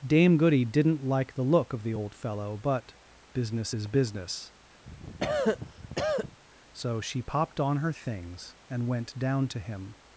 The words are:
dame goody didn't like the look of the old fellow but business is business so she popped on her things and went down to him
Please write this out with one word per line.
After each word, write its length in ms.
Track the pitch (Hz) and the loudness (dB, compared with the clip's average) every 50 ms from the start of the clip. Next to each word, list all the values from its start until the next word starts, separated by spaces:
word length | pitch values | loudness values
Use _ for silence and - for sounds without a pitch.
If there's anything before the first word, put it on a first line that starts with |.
| 139 | 2
dame 320 | 123 151 160 175 180 170 | 6 6 8 8 8 8
goody 280 | 151 160 170 151 131 123 | 8 6 6 6 4 2
didn't 380 | 113 110 147 147 160 165 147 135 | 4 2 4 4 4 2 2 0
like 320 | 131 135 135 131 - - | 0 0 0 0 -2 -4
the 100 | - 127 | -2 2
look 280 | 131 165 170 - - - | 4 4 4 4 2 -6
of 100 | 113 104 | -6 -4
the 100 | 113 | -4
old 220 | 113 107 104 104 - | -4 -2 -4 -6 -8
fellow 420 | - - 117 104 104 104 104 107 | -8 -6 -6 -6 -4 -6 -6 -8
but 380 | 104 110 143 135 123 - - - - - - - - - - - | -4 -2 0 0 0 -4 -10 -20 -20 -20 -20 -20 -20 -20 -6 -4
business 400 | 127 120 110 113 113 110 - - | -4 -2 -2 -2 -4 -4 -4 -4
is 140 | 110 104 101 | -6 -4 2
business 640 | 110 139 131 113 104 101 90 87 - - - - - - - - - - - - - - - - - - - - 605 587 523 453 185 - - - - - - - - - 571 622 605 508 - - - - - - - - - - - | 2 2 2 2 -2 -8 -8 -8 -10 -10 -12 -16 -20 -20 -20 -20 -20 -20 -18 -18 -18 -16 -16 -16 -6 -4 -4 -2 0 0 2 0 0 -2 -6 -14 -14 -18 -16 -8 -6 -4 -2 -2 -2 -2 -4 -8 -12 -20 -20 -20 -20 -20 -20 -20 -16
so 260 | - - 123 117 110 | -8 -4 -4 -4 -4
she 220 | 104 - - 127 | -4 -4 -6 -6
popped 400 | 117 - - 143 160 - - - | -6 -2 -2 -2 -2 -2 -2 -2
on 180 | 143 139 143 143 | 0 0 0 0
her 140 | 151 165 | -2 -4
things 640 | 151 - - 135 113 92 87 87 87 87 - - - _ - _ | -4 -4 -6 -6 -6 -6 -8 -10 -12 -14 -16 -18 -20 _ -12 _
and 180 | 127 120 120 120 | -4 -4 -2 -2
went 300 | 123 120 117 - - 120 | -2 -2 -4 -6 -6 -4
down 300 | 131 131 135 135 135 123 | -2 0 0 0 0 0
to 120 | - 117 | -2 -6
him 360 | 87 120 107 95 95 101 107 - _ - - | -6 -6 -8 -8 -10 -12 -14 -18 _ -20 -20